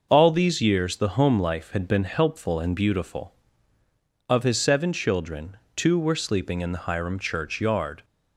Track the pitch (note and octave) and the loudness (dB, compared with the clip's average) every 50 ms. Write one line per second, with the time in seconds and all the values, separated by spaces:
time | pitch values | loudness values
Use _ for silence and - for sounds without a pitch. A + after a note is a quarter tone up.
0 | _ _ C3 D3 E3 E3+ D#3+ E3+ F3+ F3+ D#3+ - A#2 G#2+ G2 F#2 F2+ F2 - - | _ _ 6 8 8 6 4 2 0 0 0 2 2 2 2 2 0 -2 -2 -2
1 | G#2+ G2+ F2 B2+ C#3+ C#3+ B2+ G2+ F2+ E2 D#2+ D#2+ - - - G#2 F2+ F2 G#2+ G2 | -4 -2 2 2 4 4 4 2 2 0 -2 -4 -8 -6 -6 -6 -2 0 0 0
2 | F#2+ F#2 - - D#3+ D3+ D3+ - - F2+ E2+ D#2+ E2 F2+ F2+ E2+ G2+ G#2 G2 F#2 | 0 -2 0 0 0 0 0 -4 -4 -4 -2 -2 -2 -2 0 0 0 0 0 0
3 | E2+ - - - - - _ _ _ _ _ _ _ _ _ _ _ _ _ _ | -4 -6 -10 -10 -10 -10 _ _ _ _ _ _ _ _ _ _ _ _ _ _
4 | _ _ _ _ _ - B2 A#2+ A#2 B2+ A2+ - - - C#3+ C#3+ E3 F3+ E3+ - | _ _ _ _ _ 0 0 2 2 0 0 0 2 2 2 2 0 -4 -4 -2
5 | - A#2 G2 F2+ D#2+ E2 D#2+ D2 D#2 F#2 G2 - _ _ _ - - D#3+ F3 F3 | -2 0 0 0 -2 -6 -10 -10 -10 -12 -16 -20 _ _ _ -2 0 2 2 2
6 | D#3 D#3 D#3+ D#3 - - A2 F#2+ F2+ - F2 F2 F2 F2 F2+ F2 - - E2+ E2+ | 0 -2 -2 -4 -2 -2 -2 -2 -2 -4 -6 -4 -4 -4 -6 -6 -6 -4 -4 -4
7 | E2+ F2 F#2+ F#2+ - - - E2 D2+ D2+ - - G#2+ A2 A2 G2 D#2 D2 D#2 - | -4 -4 -6 -6 -6 -6 -6 -6 -6 -8 -6 -4 -2 -2 0 -2 -4 -6 -10 -16
8 | _ _ _ _ _ _ _ | _ _ _ _ _ _ _